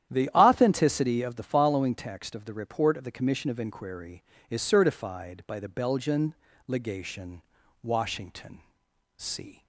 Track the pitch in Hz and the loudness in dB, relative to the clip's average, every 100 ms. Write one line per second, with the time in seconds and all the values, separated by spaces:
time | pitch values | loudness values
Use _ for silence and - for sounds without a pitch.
0 | _ 131 135 170 220 - 233 - 151 - | _ -2 2 8 8 8 4 6 2 2
1 | 127 120 123 117 - 147 147 143 135 117 | 0 0 -2 -8 0 2 4 2 0 -2
2 | 117 95 - 110 107 107 104 - 151 156 | -8 -12 -12 -12 -10 -10 -10 2 2 2
3 | 127 - 131 135 143 117 110 - 98 90 | -8 -4 -2 0 -2 -4 -8 -8 -12 -12
4 | 85 87 _ _ _ 117 - 202 175 - | -14 -18 _ _ _ -8 2 4 4 0
5 | 101 92 90 92 - 107 98 92 123 135 | -10 -10 -12 -14 -12 -10 -8 -6 -2 -2
6 | 151 147 156 - _ _ - 127 113 95 | -2 0 -2 -6 _ _ -8 -6 -6 -8
7 | 90 - 90 87 _ _ _ _ 117 117 | -10 -12 -14 -16 _ _ _ _ -4 -4
8 | 101 - 90 - - - _ _ _ _ | -2 -8 -12 -16 -18 -20 _ _ _ _
9 | _ _ - - - - | _ _ -12 -10 -12 -18